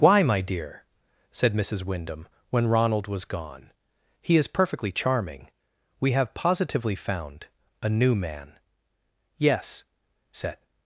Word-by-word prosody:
"Why, 195 +6 +9
my 100 - +3
dear," 90 -4 -6 0.5
said 120 -3 +3
Missus 105 -2 0
Wyndham, 85 -3 -6 0.2
when 120 -2 +2
Ronald 115 -2 +2
was 100 -2 -2
gone, 70 -7 -9 0.5
"he 170 - +3
is 155 -3 +5
perfectly 150 - 0
charming. 90 - -1 0.5
We 135 -1 +2
have 130 -3 +1
positively 175 - +1
found 80 -7 -6 0.4
a 110 - 0
new 120 +3 +4
man." 75 -6 -6 0.8
"Yes," - - +2 0.5
said - - -4
105 Hz, 125 wpm, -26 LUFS, 85-125 Hz, 0.8 s, Why